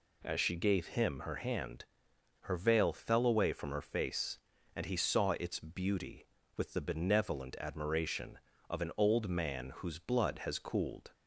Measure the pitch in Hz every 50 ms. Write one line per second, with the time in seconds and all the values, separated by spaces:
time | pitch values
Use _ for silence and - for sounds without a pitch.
0 | _ _ _ _ - - 80 80 - - 87 85 104 104 101 92 - - - 120
1 | 117 90 71 65 - 82 73 - - 123 123 95 65 58 58 60 - _ _ _
2 | _ _ _ _ _ _ _ _ - - 92 87 92 117 117 110 98 87 78 -
3 | - - 113 117 123 123 113 107 98 82 76 - - 73 69 73 - - - 90
4 | 78 65 - - - - - - _ _ _ _ _ - _ 90 82 - 95 87
5 | - - - 117 101 98 85 - 87 87 - - - 80 82 92 90 95 101 90
6 | - 60 55 - - _ _ _ _ _ _ - 92 - - 90 73 85 80 78
7 | 85 95 104 107 104 - 80 67 65 65 - - - 76 71 78 76 76 78 80
8 | 82 - - - 60 55 53 - _ _ _ _ _ _ - 80 85 82 - -
9 | 104 104 110 120 110 95 87 87 85 73 67 65 64 65 - - - 87 76 80
10 | _ - 123 123 104 73 - - - 82 78 - _ - - 104 85 67 55 53
11 | _ - _ _ _